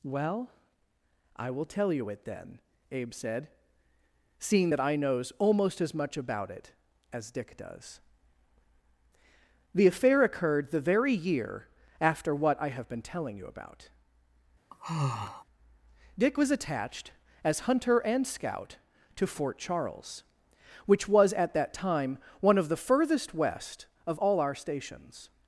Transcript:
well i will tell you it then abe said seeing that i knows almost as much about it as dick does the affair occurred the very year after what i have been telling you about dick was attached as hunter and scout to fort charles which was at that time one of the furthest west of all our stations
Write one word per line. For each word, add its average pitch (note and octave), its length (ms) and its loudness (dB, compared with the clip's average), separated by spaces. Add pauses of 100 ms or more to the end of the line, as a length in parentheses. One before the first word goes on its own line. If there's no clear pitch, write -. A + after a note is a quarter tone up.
well D#3 460 -4 (840)
i B2 160 -6
will C#3+ 140 -4
tell G3 280 0
you B2 160 -2
it G#2 160 -10
then F#2 340 -12 (320)
abe B2 220 -6
said B2 360 -6 (880)
seeing F#3 320 4
that C#3+ 120 2
i D3 140 2
knows C3+ 440 0
almost G3+ 420 2
as E3 120 0
much D3 240 -4
about G#2+ 340 -6
it G2 220 -16 (380)
as A#2 220 -10
dick - 240 -8
does - 420 -16 (1800)
the F#3 120 8
affair C4 360 6
occurred D3+ 480 0
the D#3+ 100 0
very G#3+ 320 2
year D#3 540 -4 (340)
after D#3+ 320 0
what D3 280 2
i D3 80 -2
have B2 180 -8
been A#2 160 -10
telling C#3 340 -8
you F#2+ 100 -14
about - 420 -18 (2250)
dick C#4 220 0
was C#4+ 160 2
attached B2+ 600 -6 (320)
as D#3 160 0
hunter A#3+ 440 2
and B3+ 220 0
scout G2 520 -8 (380)
to G3 100 0
fort C#3+ 320 -4
charles - 640 -6 (640)
which G3+ 220 6
was G3+ 260 8
at F3 200 0
that D3 200 0
time C#3+ 440 -2 (220)
one G3 180 6
of E3 100 2
the D#3+ 80 0
furthest C#4+ 580 2
west - 540 -4 (180)
of D#3+ 140 -4
all G3 240 2
our C#3 140 -2
stations - 720 -10 (180)